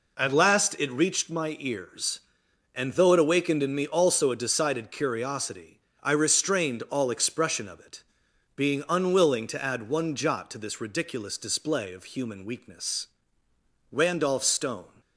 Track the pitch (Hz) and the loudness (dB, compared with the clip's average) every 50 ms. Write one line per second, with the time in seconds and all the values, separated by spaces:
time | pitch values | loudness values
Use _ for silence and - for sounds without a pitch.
0 | _ _ _ - 131 135 135 151 180 196 202 208 - - - - 147 135 123 127 | _ _ _ -2 0 2 6 6 6 6 6 4 2 0 -2 -2 -4 -4 2 0
1 | 170 190 - - - - 165 165 160 156 151 - 139 131 113 95 90 - - 80 | 0 2 2 -4 -4 -4 -4 -4 -4 -4 -6 -6 -6 -6 -6 -6 -8 -14 -12 -6
2 | - - - - _ _ _ _ _ _ _ _ _ _ _ 127 127 135 120 147 | -6 -6 -6 -6 _ _ _ _ _ _ _ _ _ _ _ -6 -4 -2 4 4
3 | 190 180 180 170 151 147 175 180 170 170 160 151 139 135 139 143 143 147 156 165 | 6 8 8 6 6 4 4 2 2 2 0 0 0 0 -2 -4 -4 -2 2 2
4 | 180 180 - - 156 135 120 110 120 117 - - 160 147 135 123 110 - - - | 4 4 4 4 2 0 0 0 -2 -2 0 0 0 0 -2 -4 -6 -10 -6 -4
5 | 147 131 117 113 123 135 139 135 - - 104 92 82 - _ _ _ _ _ _ | -2 -2 -2 -2 -4 -4 -4 -6 -6 -8 -8 -14 -16 -20 _ _ _ _ _ _
6 | - - 147 147 156 151 - - - 185 196 185 170 143 120 110 - - - 143 | 0 0 2 2 4 4 4 2 2 2 0 0 0 0 -2 -6 -8 -4 0 0
7 | 139 123 117 - - - - - 160 156 - - 110 98 85 78 - - - - | 0 0 0 0 -2 -2 0 0 -2 0 -2 -4 -6 -10 -14 -18 -20 -20 -20 -20
8 | _ _ _ _ _ _ _ _ _ _ _ - 139 143 143 139 143 - 170 180 | _ _ _ _ _ _ _ _ _ _ _ -2 0 0 0 -2 -2 0 0 2
9 | 185 180 180 190 175 151 131 113 113 - - 139 135 135 127 120 110 104 143 160 | 2 4 6 6 6 6 4 2 -2 -6 -8 -6 -4 -4 -4 -6 -4 -4 -2 -2
10 | 165 165 147 110 127 156 135 98 90 - - 113 107 104 - - 120 107 98 165 | -2 -2 -4 0 0 0 0 -2 -6 -12 -12 -10 -10 -10 -8 -8 -10 -6 -4 -6
11 | 165 - - 120 101 98 - - - 104 - - _ 147 156 131 107 92 90 92 | -4 -4 -6 -8 -6 -8 -10 -10 -6 -6 -6 -4 _ -2 -2 -2 -2 -6 -10 -14
12 | - - - 131 127 113 104 95 95 104 127 113 _ - 87 82 - - - - | -16 -10 -8 -6 -6 -6 -8 -10 -10 -10 -10 -10 _ -20 -14 -8 -8 -6 -6 -6
13 | - _ _ _ _ _ _ _ _ _ _ _ _ _ _ _ _ _ - 127 | -8 _ _ _ _ _ _ _ _ _ _ _ _ _ _ _ _ _ 0 0
14 | 160 180 175 165 147 139 135 123 - - - - - 135 117 92 - - _ _ | 2 2 2 0 0 0 0 0 0 0 0 0 -2 -4 -4 -6 -10 -18 _ _
15 | _ _ _ | _ _ _